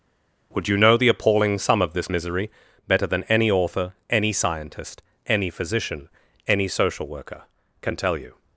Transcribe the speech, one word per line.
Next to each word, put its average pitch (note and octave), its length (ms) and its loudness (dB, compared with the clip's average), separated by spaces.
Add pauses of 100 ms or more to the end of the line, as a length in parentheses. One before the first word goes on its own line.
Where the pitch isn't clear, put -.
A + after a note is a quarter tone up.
(540)
Would F#2+ 140 -2
you G2+ 80 2
know A2 220 6
the B2 100 2
appalling G#2+ 500 2
sum G#2+ 240 2
of E2 120 0
this F2 180 -4
misery F2 400 -4 (380)
better F#2+ 180 2
than F2+ 240 -2
any A2+ 220 4
author, F#2 420 0 (160)
any G#2+ 220 0
scientist, D#2+ 720 -6 (240)
any G2+ 240 0
physician, E2 560 -6 (400)
any G2 200 2
social F2+ 400 -2
worker C#2 360 -12 (400)
can E2+ 140 -6
tell F2+ 200 -2
you? B1+ 220 -14 (180)